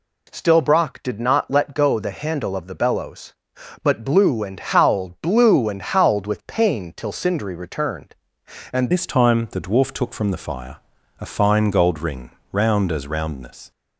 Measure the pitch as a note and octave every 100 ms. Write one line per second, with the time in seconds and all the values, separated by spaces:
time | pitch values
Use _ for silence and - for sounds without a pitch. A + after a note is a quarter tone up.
0 | _ _ _ - - E3 D3 D#3 D3+ -
1 | C3+ G#2 A#2+ C#3 - C#3+ C#3+ C#3+ D3 A2+
2 | G2+ F2+ D3+ D#3 G#2+ F#2+ F2 F2 B2 G#2+
3 | D2 D2+ - _ _ _ - - D3 C3+
4 | A#2 E3+ G3 A#2 G2 F#2 - F#3 D3 G2+
5 | F#2 - D#3+ A3 A#3+ E3 A2 G2 - F#3+
6 | D#3+ G#2 G2 G2+ - - A3 B2 E2+ -
7 | A2 - F3+ E3+ G#2 E2+ F2 - D3 E2
8 | D2+ _ _ _ _ - - B2+ B2 F3+
9 | - C3 A#2+ A#2 A2+ - F2+ A#2 C3 -
10 | A#2+ - G#2 F2 - C2 B1+ C2 _ _
11 | _ _ - - G#2 G#2+ G#2 F#2+ F2 D#2
12 | E2 C2+ A#1+ _ _ G2 A2 G#2 F#2+ D#2
13 | C#2 D#2 D#2+ C#2 B1 - - _ _